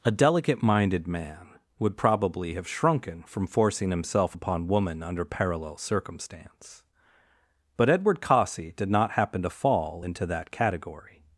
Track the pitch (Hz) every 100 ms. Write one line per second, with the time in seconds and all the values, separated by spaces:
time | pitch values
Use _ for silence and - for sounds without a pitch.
0 | 120 107 143 170 160 131 113 104 101 92
1 | 82 87 78 80 - - _ _ 107 98
2 | 113 107 98 85 85 85 85 - 160 147
3 | - 85 - - 120 - 107 - 95 87
4 | 82 104 90 92 - 87 85 104 92 80
5 | 82 87 85 - 95 82 78 76 - 104
6 | - - - 82 - _ - - _ _
7 | _ _ _ _ _ _ _ - 120 180
8 | 202 185 - 127 101 - 82 - 98 104
9 | 110 - 104 95 87 - 139 107 78 82
10 | 87 85 87 82 - - 113 87 - 76
11 | - - _